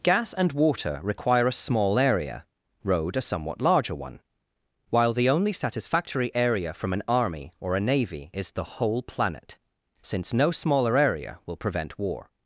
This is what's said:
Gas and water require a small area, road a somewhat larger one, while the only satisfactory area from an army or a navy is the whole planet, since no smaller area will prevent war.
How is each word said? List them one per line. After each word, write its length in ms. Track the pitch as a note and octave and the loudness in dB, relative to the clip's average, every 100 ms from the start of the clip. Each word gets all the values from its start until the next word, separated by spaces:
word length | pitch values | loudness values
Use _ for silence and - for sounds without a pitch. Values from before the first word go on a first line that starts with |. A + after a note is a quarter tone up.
Gas 300 | - G3 A3+ | 2 2 0
and 180 | - F3+ | 0 0
water 480 | C#3 D#3 C3+ D#2+ C#2+ | 4 2 2 -4 -2
require 420 | F#2 G#2 B2 B2 | -4 -2 2 2
a 60 | A#2+ | 4
small 480 | - - A#2 G2+ A2 | 2 2 2 2 2
area, 460 | C3+ G2+ C#2+ A1+ - _ _ _ | 2 2 -2 -8 -14 _ _ _
road 320 | G2 F2 D#2+ | 0 0 0
a 60 | B2+ | 0
somewhat 400 | - F2+ D#2 - | 0 -2 -4 -2
larger 320 | C#3+ F3 A#2 | 2 2 0
one, 260 | D2+ C2 - _ _ _ _ _ _ _ | -6 -8 -12 _ _ _ _ _ _ _
while 240 | A#2 A#2 | 2 2
the 160 | A#2 B2 | 2 2
only 240 | D#3 G#3 | 2 2
satisfactory 760 | F#3+ A#2 A2+ - E3 - C3+ A#2+ | 0 -2 -2 -2 -2 -2 -4 -2
area 400 | B2 B2 G#2+ E2 | 0 2 0 -2
from 180 | D#2+ G2 | -4 -2
an 120 | F#2+ - | -2 0
army 460 | B2 A2 D#2+ C#2 _ | 0 0 -4 -12 _
or 160 | F#2 | -2
a 40 | F#2+ | 0
navy 520 | G#2 C#3 A2 D#2 C#2+ | 2 0 0 -6 -8
is 180 | G2 F#2+ | -4 -4
the 120 | - | -4
whole 400 | E2+ - A2+ A#2 | -8 -2 0 0
planet, 560 | - - G#2 C#2+ - - _ _ _ _ | -4 -2 -2 -2 -12 -20 _ _ _ _
since 320 | - F#2+ F2+ | -4 -2 0
no 160 | A#2+ D3+ | 2 2
smaller 480 | E3 D#3+ C#3 A#2+ B2+ | 2 2 2 2 2
area 400 | C#3+ E2 A1 - | 2 0 -8 -12
will 100 | - | -10
prevent 440 | E2+ G#2+ F2 D#2 - | -4 -2 -2 -4 -4
war. 320 | G2 C2 - _ | -4 -4 -8 _